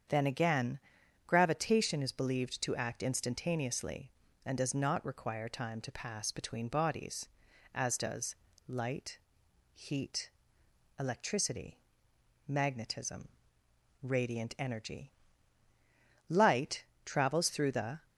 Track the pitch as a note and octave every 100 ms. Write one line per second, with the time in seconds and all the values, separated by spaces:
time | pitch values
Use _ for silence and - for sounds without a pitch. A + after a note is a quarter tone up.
0 | - D3+ C#3 C3 E3+ C#3+ A#2+ C#3 - -
1 | _ _ - F3 F3 D#3 - A3 - D3+
2 | C3+ - C3 C3 B2 - - C3 A#2+ -
3 | B2+ B2+ - - F3 E3 B2+ - D#2 -
4 | C3+ _ _ _ - C3 B2+ C#3 C#3 E3+
5 | D3 - A#2 A2 A2+ - A#2 A2 B2 -
6 | B2 G#2+ - - - A#2 A#2 D3+ D#3+ -
7 | - - - _ - - - - B2+ -
8 | A#2 A2+ B2 - - - - B2+ A#2+ C#3
9 | - - _ _ _ _ _ - - C#3+
10 | - - - _ _ _ - _ _ -
11 | C3 A#2 - G#3 - A2+ C2+ - _ _
12 | _ _ _ _ - C#3+ C#3 A#2+ A2 -
13 | - - - _ _ _ _ _ _ _
14 | B2+ C3 A#2+ A#2 A2+ - C3+ A2 - -
15 | C#3 _ - _ _ _ _ _ _ _
16 | _ _ _ E3+ G#3+ B2+ - - - _
17 | - D#3 C3+ D#3 E3+ - C#3+ B2 G#2+ D#3
18 | _